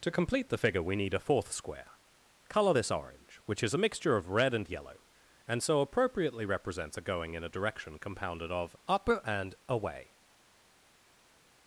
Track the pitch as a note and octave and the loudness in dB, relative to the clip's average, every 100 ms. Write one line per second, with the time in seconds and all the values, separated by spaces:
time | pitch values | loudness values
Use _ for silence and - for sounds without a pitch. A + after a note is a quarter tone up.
0 | - F3 F3 C4+ B3 A#2 A2+ F#2+ E2 G2+ | 0 0 2 0 0 2 2 2 2 0
1 | G2 F#2+ - C3+ - - - C#2 - - | 0 0 2 2 2 -6 -8 -10 -14 -20
2 | _ _ _ _ _ G#3+ G3+ C#3 G2+ E2+ | _ _ _ _ _ 4 6 4 2 -2
3 | C2+ C2+ - - - G#2 A2 C#3 G#3+ - | -4 -18 -20 -14 -6 -2 0 2 0 0
4 | E3+ A2 E2+ G#2 C3 A#2 F2 E2 C2+ C2 | 2 2 2 2 4 2 -2 -8 -10 -18
5 | _ _ _ _ - A#2+ - D3+ C#3+ - | _ _ _ _ -4 -2 2 2 4 2
6 | B3+ A3+ D#3+ A#2 G#2 F#2+ - F2 D#2 F#2 | 2 2 -2 -2 -2 -2 -2 -6 -6 -6
7 | F2 F2 E2 E2 E2+ - G#2 - - D#2 | -4 -2 -2 -6 -6 -2 -2 -4 -12 -10
8 | G2+ F#2 F#2+ E2+ E2 F2+ E2+ - - G3 | -10 -6 -6 -4 -4 -2 -2 -6 -2 0
9 | - A3+ - G2+ F#2+ F#2 - A#2+ G2 C2+ | 2 0 0 -2 -4 -10 -4 -2 -2 -6
10 | C2 _ _ _ _ _ _ _ _ _ | -16 _ _ _ _ _ _ _ _ _
11 | _ _ _ _ _ _ | _ _ _ _ _ _